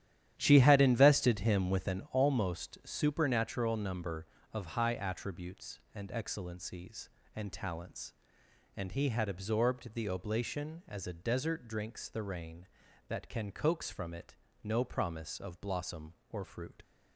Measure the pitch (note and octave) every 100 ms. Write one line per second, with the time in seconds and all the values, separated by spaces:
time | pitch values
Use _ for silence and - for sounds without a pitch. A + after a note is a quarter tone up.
0 | _ _ _ - - D3 C3 C#3 C3+ A#2+
1 | C#3+ C#3+ C3 G#2+ A2+ G2+ F#2 F#2+ G2 F#2+
2 | C#3 C3 C#3+ C3 F#2+ F2 - - - -
3 | D3+ D3 D3 A#2+ A2+ - A#2 A2 G2+ F2+
4 | E2+ D#2+ - - _ A2 E2 - A#2 A#2+
5 | G2 F#2 G2+ F2 F2 F#2+ - - _ G#2
6 | G2 A2+ - - F2+ F2 - F2+ F2 -
7 | - _ - - G#2 - F#2+ E2+ F2+ -
8 | - _ _ _ _ _ _ - F#2+ C3+
9 | C#3+ A#2 G#2 F#2 G2 A2 A#2+ B2+ A2+ A2
10 | G#2 F#2 G#2 A2 A#2+ D3 D3+ E3 - G2+
11 | F#2 E2+ A#2 B2+ D3+ D#3 A#2+ A2 G#2+ -
12 | - A2+ G2+ F2 E2 E2 F#2 _ - -
13 | _ G#2 - A#2 G#2 - D3+ E3+ - -
14 | E2+ E2+ - - _ _ G#2+ A2+ B2 -
15 | F#2 E2 D#2 - G2 F2 G2 F#2 - E2
16 | D#2 - _ G#2+ F#2 - F2 - - _
17 | _